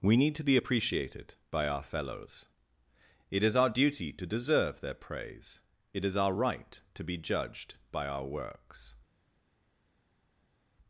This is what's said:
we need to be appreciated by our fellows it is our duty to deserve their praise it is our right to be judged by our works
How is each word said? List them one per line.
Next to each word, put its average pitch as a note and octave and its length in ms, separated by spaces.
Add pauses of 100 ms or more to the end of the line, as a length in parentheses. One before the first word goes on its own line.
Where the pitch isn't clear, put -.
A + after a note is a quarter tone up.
we G#2+ 140
need D3 180
to D3 80
be C#3 140
appreciated F2 800 (160)
by D#2 160
our C#2 160
fellows B1 640 (840)
it G2 140
is A2 140
our B2+ 120
duty A#2+ 460
to F#2 140
deserve A#2 520
their C#2 140
praise A1 680 (300)
it G2 140
is F#2+ 100
our G2 180
right F#2+ 460 (180)
to F2+ 80
be F2 120
judged D#2 600 (160)
by D2 140
our C#2 180
works C2+ 720 (1900)